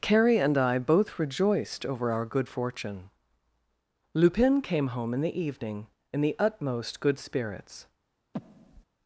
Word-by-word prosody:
Carrie 225 +2 +5
and 145 -3 +3
I 125 -1 +3
both 165 +11 +2
rejoiced 180 +7 0
over 125 -3 -2
our 115 0 -2
good 130 +2 -2
fortune. 110 -7 -7 1.0
Lupin 225 - +5
came 155 - -1
home 120 -1 -4
in 135 +4 -1
the 170 +2 -2
evening 110 - -6 0.2
in 145 - -2
the 150 0 +1
utmost 145 - -2
good 140 -1 +2
spirits. 110 -8 -7
140 Hz, 130 wpm, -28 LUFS, 120-175 Hz, 1.0 s, Carrie